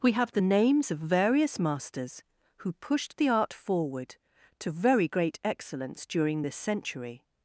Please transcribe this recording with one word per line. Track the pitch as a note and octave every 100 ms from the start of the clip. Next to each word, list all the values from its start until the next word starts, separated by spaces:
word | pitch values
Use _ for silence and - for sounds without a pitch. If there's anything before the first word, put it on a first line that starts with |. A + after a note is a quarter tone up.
We | B3+
have | A3+ A#3+
the | G#3
names | F#3 G3 A#3+ C#4+ -
of | D3+
various | D#3+ F3+ G3+ C#4 D4+ -
masters | E3 C#3+ - C#3 B2+ - _ _ _ _
who | F#3+
pushed | - - D4 - -
the | C#4+
art | A3+ -
forward | - - F3+ D3+ C3 B2+ - _ _ _ _
to | -
very | D#3+ A#3 B3+ E3+
great | F3+ E3+ -
excellence | G#3+ - - C3+ C3 -
during | - E3+ D3+ D#3
this | C#3+
century. | - - G#3 - C3+ A#2+ A#2+ _ _